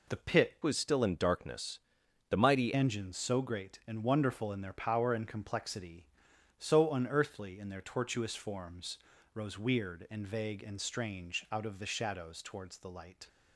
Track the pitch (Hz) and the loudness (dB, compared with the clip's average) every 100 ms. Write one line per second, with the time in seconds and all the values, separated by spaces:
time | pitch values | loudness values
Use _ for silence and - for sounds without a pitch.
0 | _ 135 - 170 - - 156 123 - 143 | _ -6 6 6 6 2 0 0 2 4
1 | 110 82 90 90 - 57 - - _ _ | 4 4 4 2 -2 -8 -8 -10 _ _
2 | _ _ _ 95 127 139 120 135 135 104 | _ _ _ 6 6 6 4 4 4 2
3 | 95 92 - 127 131 107 95 - - 110 | -6 -6 0 0 0 -4 -6 -14 -10 -4
4 | 113 143 131 - 107 98 98 - - 113 | 2 4 4 0 -4 -4 -8 -4 0 2
5 | 123 113 110 110 98 110 - 104 90 85 | 2 0 -2 -8 -4 -4 -4 -8 -10 -14
6 | - _ _ - _ _ - 156 160 135 | -20 _ _ -20 _ _ 4 6 6 2
7 | 123 143 147 - 101 95 101 95 - 127 | 2 2 0 -2 -10 -8 -8 -8 -4 -4
8 | 120 123 113 - - 98 87 90 - - | -2 -2 -2 -4 -6 -8 -8 -10 -10 -12
9 | - - _ 110 107 95 113 123 95 85 | -16 -20 _ -8 -8 -2 2 2 0 -8
10 | 92 107 101 110 107 104 107 98 - - | -10 -8 -4 -2 -2 -4 -8 -6 -6 -4
11 | 110 98 87 - - 110 107 95 101 - | -4 -6 -6 -8 -4 -4 -4 -6 -6 -2
12 | 110 95 82 82 - 101 92 - 95 90 | -2 -4 -8 -12 -10 -10 -12 -12 -12 -12
13 | 82 92 - _ _ | -14 -18 -20 _ _